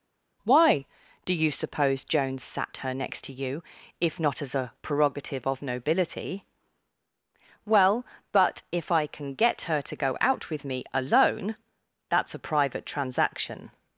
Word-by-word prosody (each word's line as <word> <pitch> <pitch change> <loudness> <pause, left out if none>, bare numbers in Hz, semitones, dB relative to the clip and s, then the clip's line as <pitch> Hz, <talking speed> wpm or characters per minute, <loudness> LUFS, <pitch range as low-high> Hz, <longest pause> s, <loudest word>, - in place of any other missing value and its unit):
"Why 265 - +6 0.4
do 180 - +2
you 160 -2 +2
suppose 135 -1 0
Jones 135 -4 0
sat - - -3
her 130 -1 -4
next 135 - -4
to 135 - -7
you, 135 +3 -4 0.4
if 170 0 0
not 145 -2 +1
as 140 -1 -5
a 130 -2 -2
prerogative 145 -3 0
of 135 -1 -2
nobility?" 160 +8 -2 1.2
"Well, 210 +2 +5 0.3
but 190 -3 +3
if 170 -2 -3
I 160 -3 +3
can 140 -2 -9
get 235 - +3
her 155 -3 0
to - - -8
go 135 -2 -1
out 265 - +2
with 155 -3 -5
me 130 -2 -4
alone, 185 +11 +3 0.5
that's - - +1
a - - -10
private 145 -4 0
transaction." 135 -3 -2
145 Hz, 145 wpm, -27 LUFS, 135-175 Hz, 1.2 s, Why